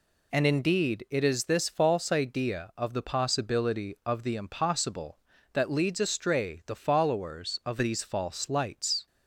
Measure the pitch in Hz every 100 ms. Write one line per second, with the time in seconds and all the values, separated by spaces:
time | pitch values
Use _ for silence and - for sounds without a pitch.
0 | _ _ _ 143 147 143 139 185 147 110
1 | - 139 143 127 - 165 - - 160 170
2 | - 160 131 131 127 92 85 - 117 120
3 | - 131 127 - 107 120 117 110 101 98
4 | - 120 123 113 98 - 165 170 - 90
5 | 76 - _ _ _ 139 127 147 185 185
6 | - - - 151 95 78 - 110 - 147
7 | 160 110 87 78 90 - - 117 117 113
8 | - 104 92 - - 139 120 - - -
9 | - _